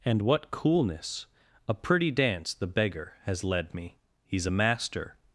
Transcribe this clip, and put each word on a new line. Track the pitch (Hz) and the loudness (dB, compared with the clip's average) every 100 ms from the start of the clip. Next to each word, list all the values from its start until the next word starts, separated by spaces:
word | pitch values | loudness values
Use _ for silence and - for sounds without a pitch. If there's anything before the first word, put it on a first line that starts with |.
And | 123 110 | 2 2
what | 104 151 - | 2 0 -2
coolness! | - 151 170 113 80 - - - _ _ _ - | 0 2 4 2 -4 -10 -12 -14 _ _ _ -6
A | |
pretty | 107 - 175 170 | -6 2 2 2
dance | 131 131 90 80 | 2 2 0 -6
the | - 92 | -6 -2
beggar | 98 107 82 76 - | 0 0 -2 -12 -10
has | - 92 | -6 -2
led | 92 90 82 | 0 0 -2
me! | 87 85 _ _ _ | -8 -12 _ _ _
He's | _ 95 90 | _ -2 0
a | |
master!" | 95 110 117 - 87 - - _ | 2 2 2 -4 -6 -8 -14 _